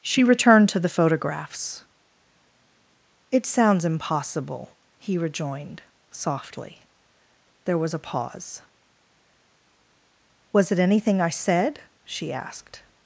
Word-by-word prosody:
She 260 - +3
returned 235 -4 +8
to 190 - -1
the 180 0 -1
photographs. 160 -2 -2 1.5
"It 260 -2 +2
sounds 205 -7 +3
impossible," 155 -3 -5 0.2
he 195 -4 -4
rejoined, 150 -4 -7 0.3
softly. - - -8 0.8
There 180 -2 0
was 165 0 -3
a 165 - -4
pause. - - -9 1.9
"Was 200 -1 +3
it 195 - +1
anything 200 +1 +3
I 170 - +2
said?" 195 - -1 0.2
she - - -8
asked. - - -12
180 Hz, 100 wpm, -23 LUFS, 160-215 Hz, 1.9 s, returned